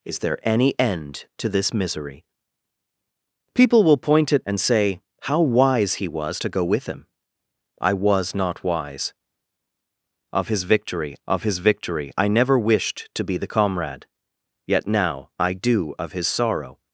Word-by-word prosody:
Is - - -5
there - - -2
any 120 +5 +2
end 85 - -2
to 110 - -3
this 100 +1 0
misery? 80 -9 -4 1.3
People 240 -3 +7
will 155 -4 +6
point 150 +2 +3
at 140 -3 +2
and 100 0 -3
say,' 100 -6 +2 0.2
How 150 +5 0
wise 125 - +3
he 95 - -4
was 75 -2 -5
to - - -2
go 90 -2 -1
with - - -1
him.' - - -9 0.7
I 95 +2 +2
was 95 -1 +1
not 95 -2 -3
wise. 75 -6 -3 1.2
Of - - -1
his 105 -4 0
victory 90 -7 0
of - - -1
his 105 -4 0
victory 85 -7 0
I 100 +2 +3
never 125 +5 +4
wished 110 -1 0
to - - -2
be 90 - -3
the - - -6
comrade, 90 -10 -1 0.6
yet - - 0
now 90 -11 -1
I 90 +1 +1
do 95 -6 0
of 80 -1 -7
his 90 -2 -1
sorrow." 95 - -1
100 Hz, 160 wpm, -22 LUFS, 85-115 Hz, 1.3 s, People